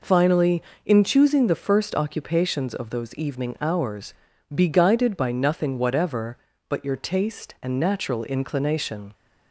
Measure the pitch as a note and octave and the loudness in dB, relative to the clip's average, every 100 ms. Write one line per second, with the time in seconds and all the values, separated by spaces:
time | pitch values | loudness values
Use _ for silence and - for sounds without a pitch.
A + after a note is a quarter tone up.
0 | - F3+ F3+ F3+ F3 E3+ - - - G3+ | 4 4 6 4 4 0 -4 -14 4 4
1 | G3+ C#4 C#4+ C#4+ A#3 E3 - G3+ G#3 - | 4 4 4 4 2 0 2 0 0 -4
2 | D3+ D#3 - E3 F3+ - C3 - A#2 A#2+ | -2 -6 -2 0 0 -2 -4 -6 -6 -6
3 | A#2 - D3 B2 B2 A#2+ D#3 F3+ B2 G#2 | -6 -6 -6 -4 -6 -4 -2 0 -2 -6
4 | G2 - _ _ _ C#3+ F3 F3 F3 A3+ | -12 -20 _ _ _ 0 2 4 4 4
5 | B3 F#3 B2+ B2 C#3 D#3+ C#3+ C3 B2 C#3 | 0 0 -2 0 0 0 -4 0 0 0
6 | F3 B2 A2+ A#2 _ _ _ C#3 C#3 C3+ | -2 -4 -6 -10 _ _ _ -6 -4 -6
7 | - F#3+ G#3+ - - - B2+ B2+ E3+ G3+ | -2 -2 -2 -6 -18 -12 -6 -2 -2 -2
8 | - A#2 A2+ C3+ C3 C#3 C#3+ D3+ - G#2 | -4 -4 -2 -4 -2 -2 0 -2 -4 -8
9 | G2+ - _ _ _ | -12 -18 _ _ _